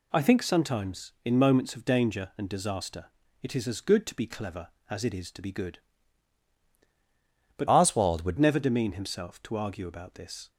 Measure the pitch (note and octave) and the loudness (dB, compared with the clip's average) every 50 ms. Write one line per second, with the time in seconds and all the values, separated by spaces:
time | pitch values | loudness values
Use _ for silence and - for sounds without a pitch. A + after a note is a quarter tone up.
0 | _ _ - E3 C#3+ - B3+ A#3+ - - - E3+ D3+ - C3 G#2+ G2 F#2+ F2+ - | _ _ -2 2 6 6 6 6 4 2 2 2 2 2 -2 -2 -2 -6 -8 -10
1 | - - _ _ _ B2 B2 B2+ C3+ C#3 C3 C3 C3 - - A#2 G#2 - B2+ B2 | -14 -18 _ _ _ 2 4 6 6 6 6 4 2 0 -10 -8 -2 0 2 2
2 | A#2+ A2 G2 G2+ F#2 - _ - G#2 F2+ G2+ G2 F#2 G#2+ G2 F#2 - - - F2 | 2 0 -2 -4 -8 -8 _ -10 -8 -6 -6 -6 -4 -4 -6 -6 -8 -10 -12 -14
3 | - _ _ _ _ _ _ _ - C3+ - C3+ A#2 C3 A2 - _ - G3+ A3+ | -16 _ _ _ _ _ _ _ -12 -6 -6 -4 -4 -4 -8 -6 _ 4 4 4
4 | - - - - A2+ G#2+ - - A2 F#2 D#2+ F2+ E2 - _ _ _ _ G#2 G2 | 2 -4 -6 -6 -6 -6 -6 -10 -10 -10 -10 -12 -14 -14 _ _ _ _ -6 -4
5 | A2+ A#2+ F#2+ F#2 F2 - _ - F#2 G2 F#2 - F#2+ F2 - _ _ _ _ _ | -4 -4 -4 -6 -10 -12 _ -10 -12 -8 -6 -6 -8 -8 -10 _ _ _ _ _
6 | _ _ _ _ _ _ _ _ _ _ _ _ _ _ _ _ _ _ _ _ | _ _ _ _ _ _ _ _ _ _ _ _ _ _ _ _ _ _ _ _
7 | _ _ _ _ _ _ _ _ _ _ _ - - - B2 D#3 F3+ - - A#2+ | _ _ _ _ _ _ _ _ _ _ _ -4 2 6 6 6 6 4 2 2
8 | G2+ F2 E2 D#2+ E2+ F#2 F2 C#3 D3 D3+ C#3 D3+ D3 C3+ A#2 A#2+ A2+ G#2+ F#2 G2 | 2 2 2 0 -4 -4 0 4 2 4 4 2 0 0 0 0 0 -2 -4 -6
9 | G2 - - - F2+ E2+ - - - - A2+ G#2 G#2+ G#2 F#2 G#2 F#2 F2 F2 F2 | -8 -8 -8 -10 -10 -12 -14 -18 -10 -6 -6 -4 -4 -6 -6 -8 -10 -10 -10 -12
10 | F2+ F#2 _ - F2 - - - - _ _ | -16 -16 _ -18 -16 -14 -14 -16 -16 _ _